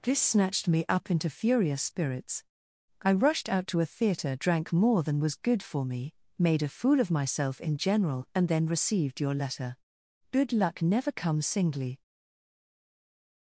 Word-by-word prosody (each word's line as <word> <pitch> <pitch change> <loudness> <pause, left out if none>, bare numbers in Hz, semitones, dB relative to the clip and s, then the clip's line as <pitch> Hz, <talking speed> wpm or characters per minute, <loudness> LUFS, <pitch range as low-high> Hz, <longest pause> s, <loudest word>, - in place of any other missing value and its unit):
This 265 +4 +2
snatched 195 -4 +3
me 165 -1 +3
up 185 +1 0
into 165 -1 +1
furious 190 - +1
spirits. 135 -7 -4 0.6
I 195 - +4
rushed 280 +12 +2
out 190 -1 0
to 170 -2 0
a - - +2
theatre, 165 - -1
drank 160 +4 -1
more 195 +2 +4
than 145 0 -1
was 150 -1 0
good 240 -4 0
for 145 -8 -4
me, 130 +4 -6 0.2
made 160 -4 +2
a 145 - -1
fool 265 - +3
of 185 - -1
myself 140 -2 -1
in 155 -3 -2
general, 160 -6 0
and 185 -2 +2
then 160 -1 +1
received 165 -3 0
your 140 -1 -1
letter. 130 -2 -5 0.6
Good 265 -1 +1
luck 185 -7 +1
never 220 - +1
comes 155 - -1
singly." 140 -9 -1
165 Hz, 165 wpm, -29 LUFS, 145-195 Hz, 0.6 s, I